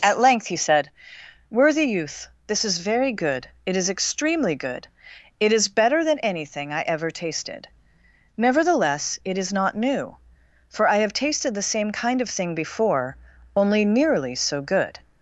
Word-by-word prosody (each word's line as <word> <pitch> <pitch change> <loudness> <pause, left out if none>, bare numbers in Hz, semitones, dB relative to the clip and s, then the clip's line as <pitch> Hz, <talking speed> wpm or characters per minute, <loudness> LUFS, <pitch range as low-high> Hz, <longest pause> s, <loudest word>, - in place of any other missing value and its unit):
At 205 +1 +5
length 250 -3 +5
he 180 - -4
said, 150 -3 +2 0.6
'Worthy 300 +7 +4
youth, 180 - -3 0.2
this 210 +1 +1
is 190 -5 +1
very 235 +9 0
good; 145 - -3 0.2
it 185 0 0
is 185 -1 +1
extremely 300 - 0
good; - - -8 0.5
it 215 +1 +4
is 220 -3 +5
better 230 +11 +3
than 310 -2 +2
anything 150 - -5
I 160 - -1
ever 165 0 -2
tasted. 160 -1 -7 0.7
Nevertheless, 255 - +2
it 190 0 -4
is 190 0 -3
not 195 0 0
new; 270 +4 -2 0.5
for 215 - +1
I 205 - +4
have 210 -1 0
tasted 280 -4 -1
the 200 - -3
same 210 +1 0
kind 240 +4 -1
of 235 - -5
thing 175 -3 -3
before, 160 - -1 0.4
only 205 +1 +3
nearly 210 - +2
so 140 +2 -1
good. 190 +8 -1
205 Hz, 160 wpm, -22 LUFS, 165-250 Hz, 0.7 s, At